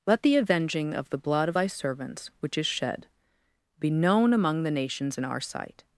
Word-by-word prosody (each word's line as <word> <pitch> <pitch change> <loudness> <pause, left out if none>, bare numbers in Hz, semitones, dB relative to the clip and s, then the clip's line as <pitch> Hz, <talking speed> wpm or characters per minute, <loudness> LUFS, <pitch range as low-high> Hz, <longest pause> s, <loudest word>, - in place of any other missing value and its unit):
Let 220 +3 +4
the 290 -1 +6
avenging 165 - +1
of 140 - -6
the - - -3
blood 150 +2 0
of 170 - -2
thy 185 +1 +2
servants 135 -8 -6
which 150 0 -5
is 155 0 +1
shed, - - -3 0.7
be 155 - -1
known 190 +9 +5
among 160 -9 +2
the 160 - -1
nations 140 -1 -3
in 130 - -2
our 130 - -4
sight. - - -9
155 Hz, 200 wpm, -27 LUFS, 145-190 Hz, 0.7 s, the